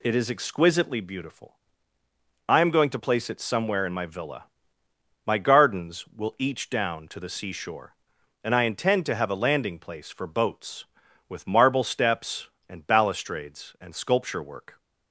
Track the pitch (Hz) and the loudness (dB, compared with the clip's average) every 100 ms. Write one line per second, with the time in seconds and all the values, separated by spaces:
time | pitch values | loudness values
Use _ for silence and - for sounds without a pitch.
0 | 120 117 113 110 - - 170 165 165 123 | 0 0 -2 -6 -8 4 4 4 -2 -4
1 | 90 95 80 _ - _ _ _ _ _ | -6 -12 -12 _ -20 _ _ _ _ _
2 | _ _ _ _ - 143 170 156 147 120 | _ _ _ _ 2 4 6 4 2 -2
3 | - 123 - 110 - 120 113 98 95 90 | 0 -2 -2 -8 -4 -2 0 -2 -2 -4
4 | 87 85 78 64 - _ _ _ _ _ | -6 -8 -10 -12 -18 _ _ _ _ _
5 | _ _ - 107 98 139 143 98 85 85 | _ _ -2 0 6 8 6 2 -8 -14
6 | - - 110 - 135 135 - 117 95 80 | -16 -8 -8 -4 -6 -6 -6 -4 -2 -6
7 | 78 90 87 - 101 90 - 78 65 _ | -12 -12 -10 -10 -10 -10 -10 -12 -16 _
8 | _ _ _ _ 113 123 117 101 185 196 | _ _ _ _ 0 2 2 0 0 2
9 | 151 110 107 98 123 147 107 82 - 80 | 0 -2 -2 0 0 0 -2 -8 -12 -12
10 | - - 90 95 110 - - - - _ | -14 -10 -6 0 -2 -2 -16 -16 -20 _
11 | _ _ _ 87 - 107 131 131 123 - | _ _ _ -12 2 6 6 6 -2 0
12 | 117 117 - - - _ _ 90 78 110 | 2 2 -4 -12 -12 _ _ -16 4 4
13 | 104 92 - 82 73 - - _ 82 - | 4 0 -6 -8 -8 -14 -20 _ -16 -12
14 | - 123 - - 71 69 - - _ _ | 0 0 0 -8 -8 -14 -18 -20 _ _
15 | _ | _